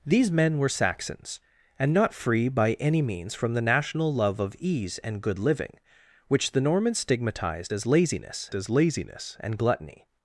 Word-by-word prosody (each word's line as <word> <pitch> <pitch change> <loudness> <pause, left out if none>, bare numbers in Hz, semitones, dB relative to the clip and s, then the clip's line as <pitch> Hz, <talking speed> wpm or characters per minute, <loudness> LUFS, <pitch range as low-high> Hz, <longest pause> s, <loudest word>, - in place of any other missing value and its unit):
These 210 - +4
men 160 -1 +3
were 140 -1 +2
Saxons, - - -3 0.4
and 135 +3 +2
not 215 +5 +4
free 115 0 +1
by 115 -3 +2
any 150 +6 +1
means 100 - -5
from 120 -1 -2
the 120 - 0
national 150 +6 +2
love 105 -5 0
of 100 0 -3
ease 145 - -3
and 110 -3 -7
good 100 -2 -3
living 150 +8 0 0.6
which 140 - +2
the 135 - +3
Normans 195 - +2
stigmatized 105 - -2
as 105 +2 -4
laziness 155 +2 +1
as 100 +2 -5
laziness 145 +2 0
and 110 +2 -5
gluttony. 105 -10 -2
125 Hz, 170 wpm, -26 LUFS, 105-155 Hz, 0.6 s, These